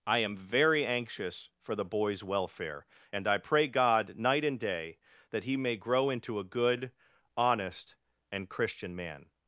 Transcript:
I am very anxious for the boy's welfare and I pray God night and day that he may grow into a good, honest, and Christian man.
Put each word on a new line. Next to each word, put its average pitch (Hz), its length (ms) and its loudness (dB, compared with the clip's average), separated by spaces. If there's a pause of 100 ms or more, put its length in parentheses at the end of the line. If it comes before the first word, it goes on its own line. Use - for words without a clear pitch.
I 117 140 4
am 104 160 0
very 135 500 4
anxious 113 640 -4 (100)
for - 160 -4
the 101 100 -2
boy's 104 380 0
welfare 92 640 -4 (280)
and 101 140 -4
I 101 120 4
pray 151 280 2
God 113 500 2
night 135 280 2
and 135 140 0
day 85 400 -4 (320)
that 104 140 -2
he 135 120 -2
may 123 200 0
grow 127 320 2
into 120 300 -4
a 98 60 -4
good, 123 460 0 (460)
honest, 117 580 0 (360)
and 98 180 -4
Christian 101 460 -4
man. 82 320 -10 (200)